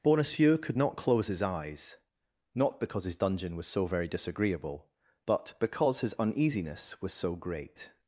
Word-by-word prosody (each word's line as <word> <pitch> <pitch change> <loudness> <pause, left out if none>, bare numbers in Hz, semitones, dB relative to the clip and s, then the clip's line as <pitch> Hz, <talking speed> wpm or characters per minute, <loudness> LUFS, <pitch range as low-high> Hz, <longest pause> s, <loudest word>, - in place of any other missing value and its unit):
Bonacieux 155 +1 +6
could 155 -4 -5
not 140 +1 +1
close 115 -4 +2
his 100 -1 -1
eyes; 80 -6 -3 0.6
not - - +1
because 100 - -4
his 90 -2 -4
dungeon 95 -3 -2
was 85 - -2
so 95 -2 +3
very 85 -2 -2
disagreeable, 80 -5 -3 0.4
but - - -1
because 130 - +1
his 120 -5 -2
uneasiness 110 - 0
was - - -1
so 90 -1 +2
great. 85 -4 -8
95 Hz, 155 wpm, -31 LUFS, 85-130 Hz, 0.6 s, Bonacieux